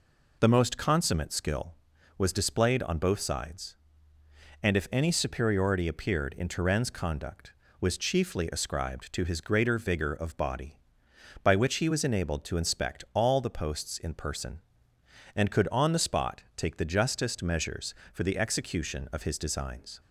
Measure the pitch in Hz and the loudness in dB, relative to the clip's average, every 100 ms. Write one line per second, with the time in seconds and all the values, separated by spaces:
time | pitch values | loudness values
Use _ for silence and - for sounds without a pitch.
0 | _ _ _ _ 113 120 120 - - 160 | _ _ _ _ 6 8 6 0 2 2
1 | - 82 71 - - 67 87 - _ _ | 2 0 -2 -4 -2 -4 -6 -14 _ _
2 | _ - 95 101 - - 117 127 - 82 | _ 0 0 2 -2 2 2 2 0 0
3 | 90 101 - 69 69 90 - - _ _ | 2 2 -2 -4 -6 -12 -16 -18 _ _
4 | - - - - - - 107 98 - 127 | -20 -20 -20 -20 -20 0 2 2 2 0
5 | 160 170 143 - 113 98 95 95 85 78 | 2 0 -2 0 2 4 2 2 0 -2
6 | - 85 69 - 87 - 90 101 123 - | -2 0 -2 -4 -6 0 2 2 0 -4
7 | 87 76 64 - - _ _ _ 92 - | -4 -4 -6 -12 -20 _ _ _ -2 0
8 | - 180 185 - 82 - - 73 65 65 | 0 0 0 -2 -4 -4 -4 -2 -4 -6
9 | - - 87 82 - 107 117 117 - 85 | -8 -4 -2 -4 0 2 4 0 0 0
10 | 76 73 82 - 71 64 69 - _ _ | 0 -2 -6 -2 -4 -4 -10 -16 _ _
11 | _ _ - - 101 98 131 - 160 156 | _ _ -20 0 4 6 4 2 0 0
12 | 143 104 78 73 - 85 80 - 67 - | 2 0 0 -2 -2 -2 0 -2 -4 -6
13 | - 101 120 135 120 - 76 76 - - | -4 0 2 2 0 -4 -4 -4 -8 -8
14 | 87 78 73 71 62 69 _ _ _ _ | -8 -6 -6 -6 -8 -12 _ _ _ _
15 | _ - - - 104 - 95 123 156 165 | _ -20 -8 0 2 4 2 2 2 2
16 | - 85 62 - _ - 87 - 82 95 | 0 0 -2 -6 _ -6 -6 -2 0 2
17 | 123 - 123 - 87 82 - - - - | 2 0 -4 -2 0 0 -2 -6 -10 -14
18 | - - 87 - 110 - - 90 73 71 | -16 -2 -2 0 -2 -2 -2 -4 -4 -8
19 | 67 80 - 73 78 - 67 64 - - | -6 -6 -4 -4 -4 -4 -6 -10 -16 -20
20 | _ | _